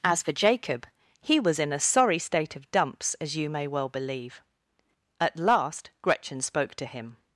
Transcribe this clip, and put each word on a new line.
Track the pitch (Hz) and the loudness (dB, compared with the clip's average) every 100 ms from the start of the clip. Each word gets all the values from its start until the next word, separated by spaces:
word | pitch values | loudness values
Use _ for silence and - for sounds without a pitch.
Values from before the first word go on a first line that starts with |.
As | 185 170 | 2 0
for | - | -2
Jacob, | 147 208 240 - 123 - _ _ _ | 4 4 4 -2 -6 -6 _ _ _
he | - 311 | 2 2
was | 190 156 | 4 2
in | 147 | 0
a | 143 | 0
sorry | - 262 247 165 | 2 4 4 2
state | - 165 156 | 0 -2 -2
of | 139 - | -10 -2
dumps, | 196 151 - - - | 0 0 -2 -6 -6
as | 151 | -6
you | 156 151 | -4 -4
may | 151 147 | -4 -4
well | 143 135 | -4 -4
believe. | 135 135 131 123 - _ _ _ _ _ _ _ _ | -6 -6 -8 -10 -16 _ _ _ _ _ _ _ _
At | 170 160 | -2 0
last | 180 233 139 - - _ | 4 4 2 -6 -18 _
Gretchen | 185 - - 135 | -2 -2 -2 -6
spoke | - 151 139 | -4 -2 -2
to | - 131 | -6 -12
him. | 123 117 117 _ | -12 -14 -18 _